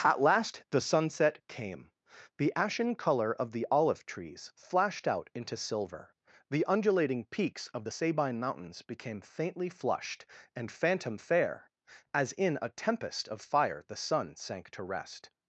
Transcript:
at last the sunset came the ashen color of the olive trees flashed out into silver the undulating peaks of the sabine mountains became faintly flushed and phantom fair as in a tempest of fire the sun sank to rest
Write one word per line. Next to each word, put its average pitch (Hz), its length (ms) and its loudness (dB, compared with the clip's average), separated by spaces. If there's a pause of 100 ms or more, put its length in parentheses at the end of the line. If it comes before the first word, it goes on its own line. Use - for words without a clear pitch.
at 156 160 4
last 185 520 4
the 135 100 4
sunset 156 640 2
came 92 440 -10 (480)
the 147 160 4
ashen 214 400 0
color 117 400 2
of 120 160 -2
the 113 180 -2
olive 147 380 4
trees - 500 -12
flashed - 500 0
out 95 280 0
into 117 200 -6
silver 101 600 -6 (340)
the 151 160 0
undulating 175 600 2
peaks - 400 -2
of 110 180 -8
the 110 80 -6
sabine 147 500 0
mountains 90 440 -6
became 110 400 -10
faintly 180 480 -6
flushed - 560 -4 (280)
and 117 160 -6
phantom 165 460 0
fair 135 560 0 (420)
as 139 200 2
in 180 280 2
a 120 100 -4
tempest - 580 -2
of 110 120 -8
fire 104 460 2
the 175 80 -10
sun 113 400 -2
sank - 360 -10
to - 120 -10
rest - 480 -8 (180)